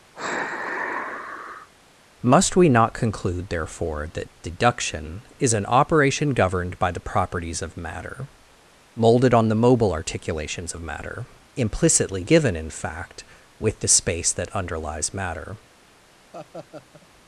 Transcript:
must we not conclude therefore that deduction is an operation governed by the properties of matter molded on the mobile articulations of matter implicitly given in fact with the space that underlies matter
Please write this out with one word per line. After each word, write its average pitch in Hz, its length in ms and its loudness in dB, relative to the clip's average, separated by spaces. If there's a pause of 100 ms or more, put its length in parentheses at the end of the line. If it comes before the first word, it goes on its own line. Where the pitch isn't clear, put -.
(2250)
must 139 320 6
we 180 140 8
not 113 240 6
conclude 95 560 -2
therefore 78 640 -6
that - 300 -10
deduction 82 800 -2 (160)
is 120 160 2
an 101 100 0
operation 143 680 2
governed 92 460 0
by 90 140 0
the 87 80 -8
properties 85 640 -4
of 80 160 -10
matter 87 500 -12 (680)
molded 120 380 6
on 113 160 6
the 110 60 2
mobile 113 400 4
articulations 82 800 -6
of 85 100 -12
matter 80 460 -10 (280)
implicitly 101 680 0
given 143 340 4
in 80 140 -8
fact - 560 -12 (340)
with 107 200 0
the 107 80 -2
space - 440 2
that - 220 -6
underlies 80 600 -6
matter 92 440 -8 (1700)